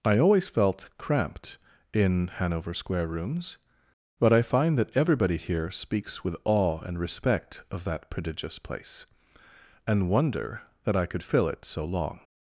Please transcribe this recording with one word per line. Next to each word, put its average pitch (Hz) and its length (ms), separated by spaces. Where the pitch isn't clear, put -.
I 104 140
always 185 320
felt 98 480
cramped - 640
in 92 340
Hanover 85 460
Square 87 360
Rooms, 95 500
but 113 140
I 113 100
find 147 360
that - 180
everybody 127 400
here 82 340
speaks - 540
with 87 220
awe 95 340
and 87 180
respect - 720
of 87 140
that 82 260
prodigious 82 480
place, - 480
and 98 240
wonder 98 520
that 104 120
I 90 100
could - 180
fill 110 240
it - 180
so - 180
long. 82 380